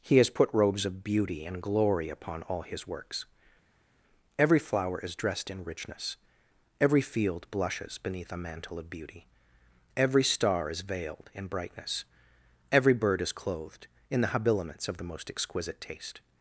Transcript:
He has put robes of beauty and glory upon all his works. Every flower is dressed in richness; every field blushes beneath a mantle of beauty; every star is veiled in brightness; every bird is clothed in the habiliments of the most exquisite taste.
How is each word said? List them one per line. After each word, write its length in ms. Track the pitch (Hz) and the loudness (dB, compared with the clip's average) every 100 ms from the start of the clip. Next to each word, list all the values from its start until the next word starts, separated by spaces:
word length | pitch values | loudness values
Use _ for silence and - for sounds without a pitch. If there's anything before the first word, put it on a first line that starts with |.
He 160 | - 135 | 8 6
has 120 | 117 | 6
put 200 | - 139 | 4 4
robes 340 | 110 104 101 | 6 4 4
of 180 | 95 95 | -4 -4
beauty 420 | 101 104 95 80 | 0 0 0 -4
and 160 | 80 90 | -8 -8
glory 480 | 101 104 107 90 80 | -2 2 4 2 -2
upon 340 | 73 - 82 | -8 -8 -10
all 200 | - 87 | -6 -6
his 240 | - - - | -6 -10 -8
works. 380 | 80 - - - _ _ _ _ _ _ _ _ _ _ - | -10 -10 -12 -14 _ _ _ _ _ _ _ _ _ _ 0
Every 200 | 151 160 | 4 4
flower 420 | - 104 92 90 | 4 -2 0 -4
is 140 | 90 | -8
dressed 360 | - 104 95 - | -2 -2 -2 -8
in 140 | 95 | -8
richness; 520 | 85 80 - - - - _ _ _ _ _ _ | -8 -10 -12 -10 -10 -12 _ _ _ _ _ _
every 220 | 143 143 | 4 4
field 500 | 127 117 101 87 - | 2 0 0 -2 -6
blushes 480 | 101 92 - 80 - | -2 -2 -4 -10 -10
beneath 320 | - 92 85 | -8 -8 -8
a 60 | 87 | -8
mantle 420 | 85 80 - 85 | -8 -10 -10 -10
of 100 | 82 | -10
beauty; 380 | 82 76 - _ _ _ _ _ _ _ - | -12 -12 -16 _ _ _ _ _ _ _ 0
every 260 | 131 135 | 4 4
star 480 | 131 - 110 87 78 | 4 2 2 2 -2
is 120 | 82 | -6
veiled 480 | 98 92 80 78 - | -6 -6 -6 -10 -14
in 140 | 98 98 | -12 -6
brightness; 560 | 95 90 - - - - _ _ _ _ _ _ | -6 -6 -10 -8 -8 -10 _ _ _ _ _ _
every 220 | 139 131 | 6 6
bird 280 | 123 107 95 | 6 4 2
is 120 | 85 | -2
clothed 560 | - - 82 80 - - _ _ | -4 -6 -6 -8 -14 -20 _ _
in 120 | 131 | -2
the 120 | 110 | 0
habiliments 540 | 117 113 104 82 - - | 2 2 2 0 -8 -8
of 120 | 87 | -6
the 60 | |
most 240 | 90 80 - | -8 -8 -10
exquisite 520 | - - 90 82 - | -8 -6 -6 -6 -10
taste. 400 | - 80 - - _ _ | -12 -12 -12 -16 _ _